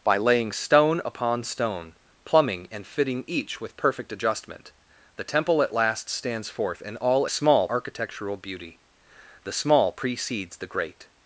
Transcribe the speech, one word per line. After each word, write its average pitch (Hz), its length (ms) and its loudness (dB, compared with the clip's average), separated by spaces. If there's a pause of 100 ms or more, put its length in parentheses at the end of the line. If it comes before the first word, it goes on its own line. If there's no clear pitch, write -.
By 101 140 4
laying 113 340 2
stone 151 540 4
upon 120 380 -2
stone, 92 500 -4 (320)
plumbing 101 460 4
and 104 160 -12
fitting 131 400 -2
each 143 340 -4
with 113 160 -12
perfect 127 340 -2
adjustment, 107 600 -4 (440)
the - 80 -8
temple 156 380 2
at - 120 0
last 113 360 0
stands 113 400 -6
forth 95 340 -4
in 104 160 -10
all 127 320 2
small 139 400 4
architectural 110 680 -6
beauty. 90 420 -12 (640)
The 98 100 -8
small 135 380 4
precedes 113 680 -6
the 92 100 -8
great. 82 400 -6 (180)